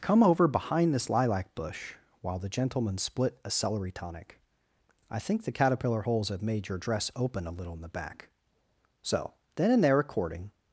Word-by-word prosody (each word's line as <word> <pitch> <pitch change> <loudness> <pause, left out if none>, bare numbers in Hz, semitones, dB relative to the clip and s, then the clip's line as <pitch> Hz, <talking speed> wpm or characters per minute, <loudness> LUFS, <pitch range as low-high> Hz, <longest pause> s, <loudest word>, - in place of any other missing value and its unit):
Come 215 +4 +7
over 175 -2 +7
behind 160 +4 +2
this 125 - -1
lilac 100 -7 +1
bush - - -8 0.3
while 90 +1 -5
the 100 +2 -7
gentlemen 120 -2 -1
split 125 +7 -1
a - - -8
celery 95 -2 0
tonic. 85 -2 -13 0.7
I 115 - -4
think 215 - -2
the - - -3
caterpillar 130 -5 +2
holes 110 -2 0
have 100 -3 -6
made 105 -2 -3
your 95 -2 -5
dress 110 +2 -1
open 125 -8 -3
a 80 - -7
little 85 0 -10
in 80 - -13
the 85 - -13
back." - - -10 0.7
So, - - -2 0.2
then 215 - +4
and 245 -4 +6
there 135 -1 +7
according 90 - -3
110 Hz, 185 wpm, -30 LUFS, 95-135 Hz, 0.7 s, Come